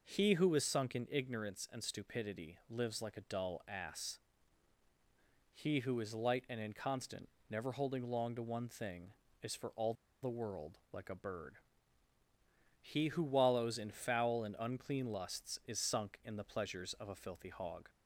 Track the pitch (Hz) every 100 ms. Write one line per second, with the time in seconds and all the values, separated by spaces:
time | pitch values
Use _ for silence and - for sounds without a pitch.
0 | - - 202 170 185 151 - 143 127 123
1 | 120 143 131 117 104 92 - 117 - -
2 | 101 120 104 92 80 87 - 113 120 110
3 | 110 107 - 98 92 85 - 98 82 -
4 | - - _ _ _ _ _ _ _ _
5 | _ _ _ _ _ - 151 147 123 120
6 | 107 110 120 127 - 117 107 - 135 131
7 | - 95 92 _ _ 110 131 123 135 131
8 | 120 120 117 120 117 117 120 - 107 87
9 | 90 - _ _ 107 - 120 - 113 113
10 | _ _ 127 117 110 92 76 - _ 95
11 | 98 92 101 87 71 - _ _ _ _
12 | _ _ _ _ _ _ _ _ - 147
13 | 156 175 151 135 127 123 117 117 107 -
14 | - 120 120 117 107 101 117 127 - 135
15 | 127 101 90 - - - - 107 - 120
16 | 101 - 117 104 101 - 101 92 90 -
17 | 101 95 98 87 92 - 90 85 - _